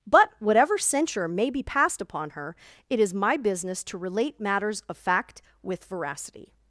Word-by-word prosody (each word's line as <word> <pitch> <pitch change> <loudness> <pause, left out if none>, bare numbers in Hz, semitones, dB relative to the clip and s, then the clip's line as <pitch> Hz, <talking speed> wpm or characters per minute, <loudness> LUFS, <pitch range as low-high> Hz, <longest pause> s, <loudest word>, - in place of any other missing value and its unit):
But, 425 - +8
whatever 220 - +5
censure 280 - +1
may 200 +9 0
be 275 -1 -4
passed 290 - +2
upon 155 -5 -7
her, 150 +2 -10 0.3
it 250 -3 0
is 205 -4 +3
my 205 +9 +2
business 185 - -3
to 195 - -9
relate 215 +11 -3
matters 205 0 -1
of 175 - -9
fact 185 0 -1 0.2
with 185 -2 -7
veracity. 165 -7 -9
200 Hz, 170 wpm, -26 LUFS, 185-250 Hz, 0.3 s, But